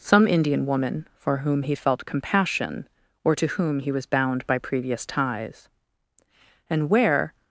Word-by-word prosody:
Some 205 +2 +7
Indian 155 -7 +2
woman 135 +3 -2
for 140 - -2
whom 145 0 0
he 145 +1 -2
felt 135 -2 -1
compassion, 180 +6 -1 0.3
or 160 - +4
to 160 - 0
whom 155 -3 -1
he 140 0 -3
was 135 0 -4
bound 130 -2 0
by 130 - +2
previous 125 -2 -4
ties? 125 -6 -4 1.0
And 155 -2 0
where 230 +4 +3
140 Hz, 150 wpm, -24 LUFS, 130-155 Hz, 1.0 s, Some